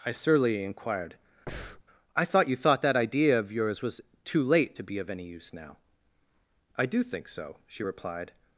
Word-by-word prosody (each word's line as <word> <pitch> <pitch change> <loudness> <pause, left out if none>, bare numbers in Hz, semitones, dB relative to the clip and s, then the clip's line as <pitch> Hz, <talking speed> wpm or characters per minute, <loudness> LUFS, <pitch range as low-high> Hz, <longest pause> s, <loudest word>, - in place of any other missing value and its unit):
I 120 - -2
surlily 120 -6 +2
inquired. 95 0 -6 1.0
"I 165 - +4
thought 190 -4 +4
you 130 - 0
thought 140 +1 +4
that 135 -3 +3
idea 125 +2 +4
of 105 -2 -6
yours 110 -3 -2
was - - -6 0.2
too 155 -4 +1
late 155 +1 +3
to - - -11
be 100 - -8
of 100 +1 -6
any 90 -2 -9
use 85 -1 -16
now?" 80 -4 -16 1.0
"I 130 +2 +1
do 245 +2 0
think 245 - -9
so," - - -11
she - - -10
replied. - - -7
120 Hz, 180 wpm, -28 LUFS, 100-150 Hz, 1.0 s, I